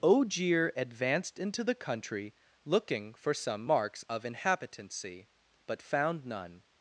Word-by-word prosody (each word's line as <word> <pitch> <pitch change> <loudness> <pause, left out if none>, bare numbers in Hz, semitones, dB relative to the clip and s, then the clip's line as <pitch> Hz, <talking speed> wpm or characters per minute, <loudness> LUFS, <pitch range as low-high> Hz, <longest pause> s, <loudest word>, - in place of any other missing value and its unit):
Ogier 180 -9 +6
advanced 130 +6 0
into 205 +5 -2
the 250 +2 +2
country, 110 - -5 0.3
looking 145 - +1
for 150 +5 0
some 120 -7 -3
marks 105 -3 +2
of 115 0 -4
inhabitancy, 115 - -2 0.4
but - - -5
found 150 0 +1
none. 90 -7 -9
130 Hz, 125 wpm, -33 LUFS, 110-175 Hz, 0.4 s, Ogier